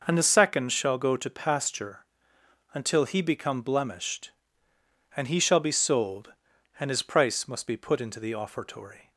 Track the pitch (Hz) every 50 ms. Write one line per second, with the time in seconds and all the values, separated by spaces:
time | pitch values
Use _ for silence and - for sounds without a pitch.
0 | - - 170 170 165 - - 220 202 190 - 143 127 127 - - - 139 131 127
1 | 143 131 131 120 - 131 - - - 160 147 143 - - - - 104 101 95 -
2 | _ _ _ _ _ _ _ _ _ _ _ _ _ _ - 143 131 - - 156
3 | 139 - - 190 175 160 151 - - 147 135 127 117 131 135 139 139 120 90 87
4 | - - - - - - _ _ _ _ _ _ _ _ _ _ _ _ _ _
5 | _ _ - - 135 123 165 180 - - 180 170 151 156 143 - - - 147 123
6 | 110 98 95 101 104 - - _ _ _ _ _ _ _ _ - 143 139 131 120
7 | - - - 165 143 117 - - - - 127 - - - 113 107 - - 156 131
8 | 123 110 - 113 110 110 113 107 107 - - 127 - - - 113 101 98 101 -
9 | - _ _